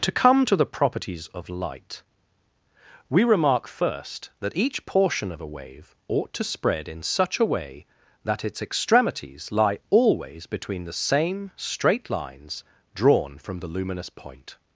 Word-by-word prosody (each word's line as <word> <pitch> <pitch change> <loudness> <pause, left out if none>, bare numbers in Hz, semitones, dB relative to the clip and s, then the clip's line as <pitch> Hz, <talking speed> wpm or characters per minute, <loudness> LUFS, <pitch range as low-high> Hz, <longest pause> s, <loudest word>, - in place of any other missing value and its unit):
To - - +2
come 260 +1 +6
to 205 - +4
the - - +3
properties 95 - -2
of 90 -2 -11
Light. 90 -7 -8 1.1
We 175 - +5
remark 155 - +4
first - - -5
that 100 - -5
each 255 +8 -1
portion 190 - +2
of 85 - -11
a 80 - -9
wave 70 -3 -14
ought - - -2
to - - -3
spread 80 - -1
in 80 0 -11
such 185 - +1
a 230 - +6
way 70 - -4 0.4
that - - -2
its - - -5
extremities 70 +3 +1
lie 105 -1 +3
always 210 - +3
between 90 -3 -6
the 85 - -6
same 185 +7 0
straight - - 0
lines 70 +3 -6 0.3
drawn 70 0 +4
from 90 +5 -9
the 90 - -8
luminous 95 +1 -5
point. 65 +1 -16
95 Hz, 155 wpm, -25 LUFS, -, 1.1 s, come